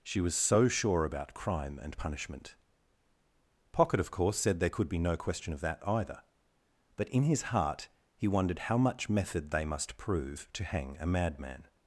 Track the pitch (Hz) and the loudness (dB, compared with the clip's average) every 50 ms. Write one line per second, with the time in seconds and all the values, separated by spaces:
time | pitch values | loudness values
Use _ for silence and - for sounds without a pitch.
0 | _ - - 98 87 87 82 - - - 107 107 123 123 - - - 107 92 85 | _ -2 0 2 2 2 2 2 4 6 6 6 6 6 4 2 2 2 4 4
1 | 80 71 71 71 71 - - - - 104 92 78 69 69 73 67 53 76 - - | 2 0 -2 -6 -8 -10 -12 -6 -4 -2 -2 -2 -2 -4 -8 -8 -8 -8 -8 -4
2 | - 78 76 - - - 76 67 - - - _ _ _ _ _ _ _ _ _ | -4 -4 -4 -4 -8 -10 -10 -12 -14 -18 -20 _ _ _ _ _ _ _ _ _
3 | _ _ _ _ _ _ _ _ _ _ _ _ _ _ - - 165 - - 101 | _ _ _ _ _ _ _ _ _ _ _ _ _ _ 4 4 4 4 4 0
4 | 87 - - - 87 98 101 - - 107 95 85 90 85 - - 98 78 90 85 | 0 -2 0 2 2 2 2 2 0 0 2 2 2 0 2 0 -2 -2 0 0
5 | 85 87 82 80 - - 85 - - - 78 71 85 80 80 - - 98 107 113 | 2 2 0 0 -2 -4 -4 -4 -6 -8 -6 -4 -4 -4 -4 -4 -4 -2 0 0
6 | 101 - - - _ _ _ _ _ _ _ _ _ _ _ _ _ _ _ - | -2 -4 -8 -16 _ _ _ _ _ _ _ _ _ _ _ _ _ _ _ -6
7 | 104 - - 127 139 156 160 123 - - 117 107 80 73 71 - - - _ _ | -6 0 2 2 4 4 2 0 0 0 0 2 2 2 -2 -4 -12 -20 _ _
8 | _ _ _ _ - 101 98 98 92 87 87 - - - 113 120 127 127 - - | _ _ _ _ 0 2 4 4 4 2 0 -2 -2 0 2 4 4 2 2 -2
9 | - - 104 104 92 - - 85 76 73 80 78 78 78 76 73 - - - - | -2 0 2 0 0 0 -4 -4 -4 -2 -2 -2 0 -2 -4 -4 -6 -10 -10 -10
10 | - - 98 82 67 67 73 73 - _ - - 98 - - 82 67 65 69 - | -4 -2 0 0 -2 -4 -10 -12 -14 _ -8 -8 -6 -4 -4 -4 -4 -4 -8 -4
11 | 78 85 90 90 87 82 76 71 71 67 65 64 - - _ _ _ | -2 0 2 2 2 0 -2 -4 -10 -10 -10 -14 -16 -20 _ _ _